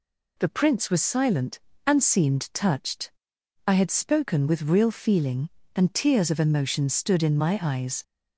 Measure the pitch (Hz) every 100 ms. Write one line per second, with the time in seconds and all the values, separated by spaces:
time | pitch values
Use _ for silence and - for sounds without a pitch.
0 | _ _ _ _ 170 - 302 254 - 175
1 | - 254 269 156 127 - - - - 294
2 | - 202 143 135 - - 202 135 - -
3 | - _ _ _ _ _ - 190 190 -
4 | - 302 277 147 139 160 147 185 226 -
5 | - 190 139 127 147 - - - 185 -
6 | 285 254 160 156 156 147 135 - 139 -
7 | - 180 156 147 156 202 160 131 127 -
8 | - _ _